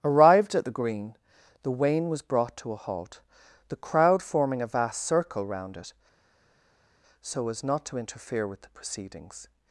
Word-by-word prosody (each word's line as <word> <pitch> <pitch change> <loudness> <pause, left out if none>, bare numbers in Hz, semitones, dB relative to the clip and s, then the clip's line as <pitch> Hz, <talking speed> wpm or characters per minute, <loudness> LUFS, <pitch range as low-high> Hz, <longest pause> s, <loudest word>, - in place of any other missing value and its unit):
Arrived 160 +8 +8
at - - +1
the - - -7
green, 110 -3 -5 0.4
the 130 - -3
wain 145 +5 +1
was 155 -3 -3
brought 120 -2 -1
to 115 - -9
a 105 - -8
halt; 90 -4 -9 0.5
the - - -8
crowd 175 +4 +4
forming 140 -8 0
a 120 - -3
vast 120 0 -2
circle 165 -10 0
round 95 -1 -9
it, - - -14 1.3
so 120 -3 -5
as 115 +1 -6
not 145 +2 -2
to 135 - -9
interfere 115 -1 -6
with 100 -1 -11
the - - -24
proceedings. 95 -2 -12
125 Hz, 165 wpm, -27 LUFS, 110-155 Hz, 1.3 s, Arrived